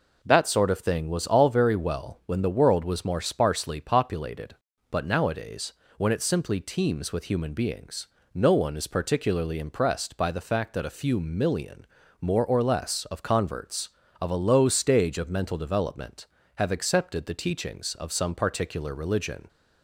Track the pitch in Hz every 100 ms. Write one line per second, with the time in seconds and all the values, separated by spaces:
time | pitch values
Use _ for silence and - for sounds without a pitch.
0 | _ _ - 143 - 110 98 92 - 85
1 | 80 87 - 120 143 120 120 104 82 69
2 | - - - 90 92 98 143 90 85 87
3 | 95 85 - - 113 - - 78 - 120
4 | 127 85 67 62 - - _ _ _ 87
5 | 73 135 120 78 53 57 - _ _ _
6 | 104 113 - 180 - 98 - - 185 78
7 | - 85 - 95 78 78 117 53 - -
8 | - _ _ 90 131 175 76 73 - 92
9 | - - - 87 80 80 78 - 127 -
10 | - - 87 85 - 113 113 - 73 -
11 | 139 117 80 85 156 104 55 50 - _
12 | _ _ 87 101 120 123 120 127 - -
13 | - - - 113 92 60 - - - _
14 | _ _ 87 90 95 131 131 - - 127
15 | 85 73 80 95 90 85 76 101 85 -
16 | 62 - - _ _ - 101 92 - 180
17 | 175 85 78 85 180 175 - 50 - -
18 | 82 - 87 85 98 - 90 87 76 69
19 | 82 107 - 50 - _ _ _